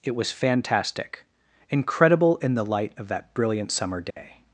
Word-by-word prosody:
It 130 Hz, -3 st, -3 dB
was 115 Hz, -1 st, -1 dB
fantastic, 125 Hz, -2 st, -1 dB, 0.4 s
incredible 165 Hz, +4 st, +4 dB
in 130 Hz, -2 st, -1 dB
the 110 Hz, -3 st, -1 dB
light 105 Hz, 0 st, -3 dB
of 105 Hz, -, -12 dB
that -, -, -6 dB
brilliant 110 Hz, -4 st, -1 dB
summer 90 Hz, -1 st, -2 dB
day. 85 Hz, -, -14 dB
120 Hz, 160 wpm, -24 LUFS, 105-135 Hz, 0.4 s, incredible